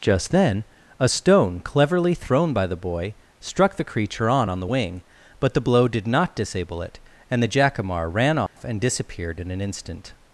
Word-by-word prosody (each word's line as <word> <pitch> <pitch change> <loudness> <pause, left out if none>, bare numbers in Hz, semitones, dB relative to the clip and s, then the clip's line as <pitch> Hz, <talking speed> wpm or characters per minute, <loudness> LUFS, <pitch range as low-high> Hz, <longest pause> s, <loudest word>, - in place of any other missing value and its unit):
Just 100 -4 +1
then, 165 - +3 0.4
a 130 - +4
stone 160 - +4
cleverly 175 - +2
thrown 145 +2 +1
by 95 -4 0
the 90 0 -6
boy, 90 +3 -6 0.3
struck 195 +2 +2
the 165 - -4
creature 110 -1 -2
on 130 -5 +3
on 90 0 -4
the 90 - -6
wing, 100 -7 -3 0.4
but - - 0
the - - +3
blow 125 0 +4
did 115 -1 -4
not 175 +10 +1
disable 90 -5 -5
it, - - -13 0.3
and 125 -1 +1
the 115 - +2
jacamar 100 -10 +1
ran 130 - +2
off - - -4
and 110 -4 -6
disappeared 85 -9 -3
in 90 +1 -9
an 95 +1 -6
instant. 100 -3 -9
115 Hz, 190 wpm, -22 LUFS, 90-140 Hz, 0.4 s, a